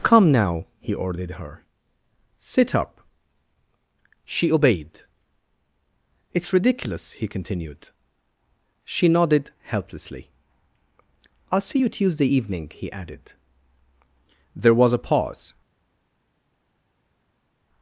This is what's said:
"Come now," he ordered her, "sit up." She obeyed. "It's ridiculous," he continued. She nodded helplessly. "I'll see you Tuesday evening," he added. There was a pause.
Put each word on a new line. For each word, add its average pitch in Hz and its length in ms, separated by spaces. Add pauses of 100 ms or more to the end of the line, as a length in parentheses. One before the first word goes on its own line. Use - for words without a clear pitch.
"Come 208 280
now," 90 340 (140)
he - 160
ordered 90 360
her, 80 320 (760)
"sit - 340
up." - 320 (1200)
She - 260
obeyed. 127 500 (1300)
"It's - 200
ridiculous," 185 600
he - 140
continued. 87 640 (960)
She - 240
nodded 165 440 (100)
helplessly. - 720 (1200)
"I'll 196 100
see - 180
you 262 120
Tuesday 151 380
evening," 104 480
he - 200
added. 90 420 (1200)
There 113 200
was 120 180
a 120 60
pause. - 560 (2250)